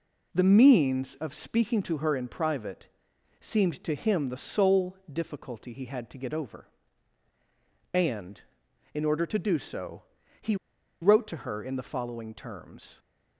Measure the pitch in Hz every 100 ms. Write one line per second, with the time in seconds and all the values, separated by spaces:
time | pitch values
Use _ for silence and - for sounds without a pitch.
0 | _ _ _ 170 185 202 277 220 135 131
1 | 131 - 156 - - 233 226 220 160 151
2 | 156 139 123 - 160 143 104 92 - _
3 | _ _ _ _ - 214 185 143 - 143
4 | 220 185 135 123 - - 190 190 180 -
5 | - 139 165 143 - 117 127 117 117 127
6 | 117 131 123 156 135 - - _ _ _
7 | _ _ _ _ _ _ _ _ _ 180
8 | 170 107 90 107 _ _ _ _ _ 151
9 | 151 151 170 214 185 160 - 104 90 90
10 | _ _ _ _ - 202 _ _ _ _
11 | 175 214 - 143 127 107 110 131 - 135
12 | 123 117 113 110 123 95 80 92 - -
13 | _ _ _